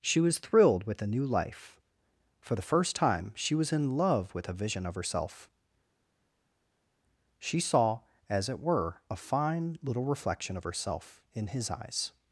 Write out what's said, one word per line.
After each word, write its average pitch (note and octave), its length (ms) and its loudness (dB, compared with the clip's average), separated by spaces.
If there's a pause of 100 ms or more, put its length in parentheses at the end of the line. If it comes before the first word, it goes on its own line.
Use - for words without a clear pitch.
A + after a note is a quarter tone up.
She - 160 2
was E3 200 4
thrilled B2+ 460 6
with G#2+ 180 -4
a G#2 40 -2
new A#2+ 200 0
life. - 520 -2 (600)
For - 160 -2
the A2+ 80 -6
first E3+ 320 2
time G#2 400 2
she - 180 -2
was D#3 180 0
in D3 200 2
love C3+ 420 0
with F2 160 -6
a F#2 40 -6
vision F#2+ 340 -4
of F2 80 -6
herself: - 520 -6 (1900)
she - 200 -2
saw A#2 420 2 (280)
as G2+ 200 0
it B2+ 100 -6
were C3 500 0
a F#2+ 60 -6
fine D#3+ 680 -2
little B2+ 220 -4
reflection A#2 520 -2
of F2 80 -6
herself - 600 -6 (100)
in G#2+ 140 -4
his A#2+ 240 -4
eyes. - 400 -8 (200)